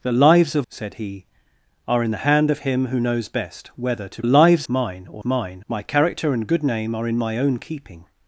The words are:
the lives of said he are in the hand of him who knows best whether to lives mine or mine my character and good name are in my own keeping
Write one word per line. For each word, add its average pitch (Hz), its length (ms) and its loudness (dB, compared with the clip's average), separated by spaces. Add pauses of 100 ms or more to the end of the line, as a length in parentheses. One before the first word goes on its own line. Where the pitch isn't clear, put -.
the 127 80 -2
lives 151 440 6
of 147 120 0
said - 280 -12
he 98 300 -10 (640)
are 120 160 0
in 113 80 0
the 107 160 -4
hand 151 240 2
of 139 160 -4
him 131 200 0
who 123 120 -2
knows 120 300 -2
best - 480 -8
whether 120 320 -4
to - 140 -12
lives 147 440 6
mine 95 400 -4
or 104 160 -14
mine 98 460 -6
my 107 140 -4
character 147 500 0
and 113 120 -2
good 147 200 -2
name 113 320 -2
are 113 100 -4
in 117 100 -2
my 113 200 -2
own 131 220 -2
keeping 104 480 -14 (200)